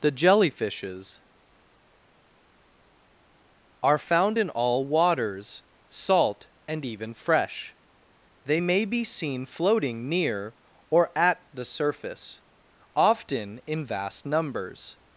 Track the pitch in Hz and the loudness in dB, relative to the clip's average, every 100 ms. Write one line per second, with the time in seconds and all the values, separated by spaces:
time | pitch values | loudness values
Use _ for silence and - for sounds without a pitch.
0 | 151 131 175 208 175 - 107 - 98 92 | 0 4 4 6 4 0 -4 -4 -8 -10
1 | 95 - _ _ _ _ _ _ _ _ | -12 -16 _ _ _ _ _ _ _ _
2 | _ _ _ _ _ _ _ _ _ _ | _ _ _ _ _ _ _ _ _ _
3 | _ _ _ _ _ _ _ _ 131 147 | _ _ _ _ _ _ _ _ 2 2
4 | - 170 202 220 190 120 123 123 139 151 | 2 2 2 0 -2 0 0 0 2 2
5 | 180 156 110 95 107 - _ _ _ - | 4 2 -2 -4 -12 -16 _ _ _ 0
6 | - 185 123 104 - _ - 156 135 104 | 4 4 4 -2 -16 _ -8 -6 -6 -6
7 | 110 113 - 156 95 - - _ _ _ | -10 -6 2 2 2 -6 -16 _ _ _
8 | _ _ _ _ 131 156 175 185 214 233 | _ _ _ _ -2 0 2 0 0 -2
9 | 226 - 156 127 127 - 175 220 139 113 | -2 -2 -2 -4 -8 -2 2 2 0 -4
10 | 123 175 156 101 104 _ _ _ _ 165 | -2 -2 0 -4 -8 _ _ _ _ 2
11 | 170 151 175 165 _ 131 123 - 147 139 | 4 2 2 2 _ -8 -6 -2 -2 -2
12 | 95 90 - - _ _ _ _ _ - | -10 -10 -12 -12 _ _ _ _ _ 2
13 | 180 226 - 127 101 110 - 156 131 101 | 4 2 -2 -4 -4 -12 -6 -6 -4 -4
14 | 98 - 143 156 156 113 92 - - - | -4 -6 -2 -2 -2 -6 -8 -10 -14 -16
15 | _ | _